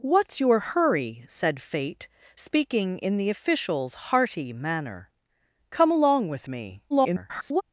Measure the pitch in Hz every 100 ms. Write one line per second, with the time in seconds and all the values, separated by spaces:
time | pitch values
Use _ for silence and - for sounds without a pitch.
0 | 262 370 392 - 262 226 - 349 330 165
1 | 120 113 117 - 165 139 - 156 139 -
2 | - _ - - - 302 294 226 190 185
3 | 190 202 196 208 - 220 - 151 131 -
4 | - 254 254 170 131 117 151 165 139 92
5 | 90 _ _ _ _ _ _ - 320 330
6 | 294 277 185 139 - 127 104 95 _ 277
7 | 262 180 190 - - 311 -